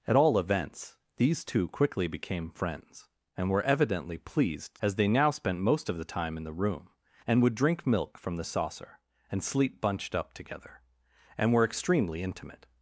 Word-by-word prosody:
At 115 - +4
all 145 +2 +7
events 95 -3 -3 0.2
these 140 +7 +2
two 90 - 0
quickly 100 -10 0
became 85 0 -6
friends - - -7 0.3
and 95 +1 -1
were 100 +1 +3
evidently 100 -10 +1
pleased - - -2
as 100 -2 +1
they 105 -2 +3
now 140 +8 +5
spent 95 -12 -3
most 150 +11 +2
of 85 - -2
the 80 - -6
time 80 -2 -4
in 80 - -8
the 80 - -9
room, 95 +3 -3 0.4
and 120 +1 +5
would 125 -1 +5
drink 150 +8 +1
milk 115 -6 0
from 90 -2 -6
the 85 - -5
saucer, - - -5 0.3
and 95 -1 -3
sleep 135 -1 0
bunched 100 -2 -2
up - - -3
together, - - -14 0.6
and 110 +2 +3
were 115 -1 +6
extremely 110 - +1
intimate. 95 0 -9
100 Hz, 185 wpm, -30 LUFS, 90-130 Hz, 0.6 s, all